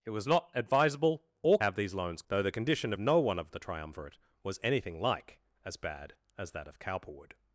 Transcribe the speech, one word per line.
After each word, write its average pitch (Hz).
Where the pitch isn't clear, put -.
It -
was 107
not 160
advisable 143
or 185
have 202
these 98
loans 87
though 98
the 95
condition 117
of 98
no 143
one 104
of 78
the -
triumvirate 78
was 98
anything 110
like 127
as 92
bad 73
as 95
that 76
of -
Cowperwood. 73